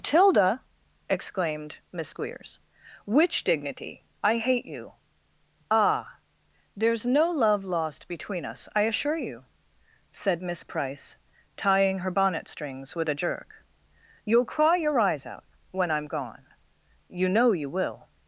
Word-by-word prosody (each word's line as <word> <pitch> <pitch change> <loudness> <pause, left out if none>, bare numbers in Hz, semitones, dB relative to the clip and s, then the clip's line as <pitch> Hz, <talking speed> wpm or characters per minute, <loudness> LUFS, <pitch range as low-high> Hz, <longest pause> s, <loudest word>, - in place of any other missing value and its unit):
''Tilda,' 285 - +5 0.5
exclaimed 155 -4 -2
Miss 165 -4 0
Squeers - - -3 0.4
which 305 - +4
dignity, - - -3 0.2
'I 215 +3 +4
hate 250 +1 +1
you.' - - -11 0.8
'Ah! - - +2 0.6
There's 230 +1 +1
no 300 +8 +3
love 210 -9 +2
lost 165 -4 -3
between 175 +1 -6
us, - - -3
I 210 - +5
assure 290 +8 +1
you,' - - -7 0.7
said 185 -4 +1
Miss 175 -2 0
Price, 135 0 -3 0.4
tying 195 -1 +3
her 185 +1 -3
bonnet 195 -2 +1
strings 135 -2 -6
with 165 -2 -2
a 150 - +1
jerk. 175 +4 -5 0.6
'You'll 235 +3 +4
cry 310 +8 +3
your 300 -7 +2
eyes 160 -9 +1
out, - - -11 0.3
when 185 -3 0
I'm 150 -1 -1
gone; - - -7 0.6
you 185 +1 -1
know 230 +5 +5
you 150 -8 -2
will. 185 +5 -4
195 Hz, 135 wpm, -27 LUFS, 165-235 Hz, 0.8 s, Tilda